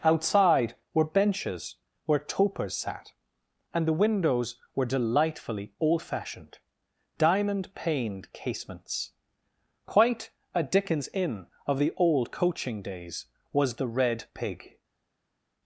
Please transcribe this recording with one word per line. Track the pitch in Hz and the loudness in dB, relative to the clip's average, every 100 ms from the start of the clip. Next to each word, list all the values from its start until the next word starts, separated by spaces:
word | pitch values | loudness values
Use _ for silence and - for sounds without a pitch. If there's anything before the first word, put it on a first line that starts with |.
Outside | 160 156 - 202 190 147 117 - _ | 4 2 4 4 6 4 0 -6 _
were | 160 | -2
benches, | 151 196 208 190 110 87 - - _ _ | 2 2 2 0 -4 -6 -10 -16 _ _
where | - 147 | -2 -2
topers | - - 196 - 101 | -2 0 0 0 -4
sat, | - - - - _ _ _ _ _ _ | -4 -8 -8 -14 _ _ _ _ _ _
and | 170 160 | -2 0
the | 160 | 2
windows | 214 208 165 123 117 - _ | 2 4 2 2 0 -8 _
were | - | -2
delightfully | 127 131 117 127 160 - - 107 101 _ | 0 2 2 2 2 -2 -6 -6 -6 _
old | 156 165 | 0 0
fashioned, | - 120 - - 78 - _ _ _ _ _ _ | -2 -8 -8 -14 -16 -20 _ _ _ _ _ _
diamond | 156 196 202 202 180 | 2 4 0 -2 -4
paned | - 170 147 113 95 90 | -4 -2 0 -2 -4 -10
casements. | - 131 113 - 107 - - - _ _ _ _ _ _ _ - | -8 -6 -6 -10 -14 -8 -8 -8 _ _ _ _ _ _ _ 2
Quite | 202 233 240 - _ _ | 4 4 2 -10 _ _
a | 180 | -4
Dickens | 143 196 196 156 - | 0 0 0 -4 -2
inn | 190 175 101 - _ - | -4 -4 -4 -10 _ -4
of | 135 | 0
the | 147 - | 0 2
old | 175 147 120 | 2 2 -2
coaching | - 180 - 135 107 | 0 -2 -2 -8 -6
days | 98 92 87 - - _ _ | -8 -8 -10 -12 -16 _ _
was | 143 139 | 0 0
"The | 113 127 | -2 -4
Red | 117 123 113 - | 0 0 -2 -8
Pig." | - 113 90 - _ _ _ _ _ _ _ _ _ | -8 -8 -8 -16 _ _ _ _ _ _ _ _ _